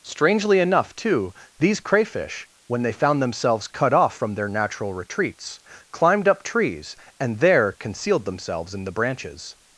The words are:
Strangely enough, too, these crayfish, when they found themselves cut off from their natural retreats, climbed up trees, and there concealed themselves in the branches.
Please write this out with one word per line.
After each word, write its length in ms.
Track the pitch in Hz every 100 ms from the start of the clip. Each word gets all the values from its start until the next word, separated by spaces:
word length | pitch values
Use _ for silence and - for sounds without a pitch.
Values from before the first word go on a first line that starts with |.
Strangely 560 | - - 156 214 208 190
enough, 360 | 175 180 -
too, 380 | - 226 147 90 - - -
these 200 | 170 208
crayfish, 680 | - 202 220 - 71 - - _ -
when 140 | 120
they 100 | 120
found 300 | 107 147 147
themselves 460 | 127 113 127 110 -
cut 260 | - 135
off 220 | 147 147
from 220 | - 110
their 140 | 101 104
natural 440 | 104 104 - 104
retreats, 680 | 92 87 - 156 - - - - - _
climbed 360 | - 165 208 196
up 160 | 190
trees, 520 | - 233 175 78 76 - - _
and 200 | 127 107
there 340 | 170 165 104
concealed 520 | - 117 95 202 175
themselves 500 | 98 92 - 85 92
in 100 | 98
the 60 | 95
branches. 680 | 90 120 131 92 71 - - _